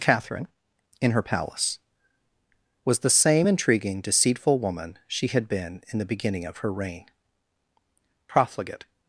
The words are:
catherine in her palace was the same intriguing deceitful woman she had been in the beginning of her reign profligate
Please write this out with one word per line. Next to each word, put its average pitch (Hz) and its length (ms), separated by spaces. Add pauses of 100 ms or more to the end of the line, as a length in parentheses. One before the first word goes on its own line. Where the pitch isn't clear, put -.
catherine - 460 (520)
in 123 120
her 110 120
palace - 560 (1040)
was 123 160
the 135 100
same 156 380
intriguing 107 540
deceitful 123 580
woman 87 480
she - 220
had 117 200
been 90 440
in 113 60
the 101 80
beginning 98 400
of 85 120
her 104 140
reign 95 340 (1200)
profligate - 600 (240)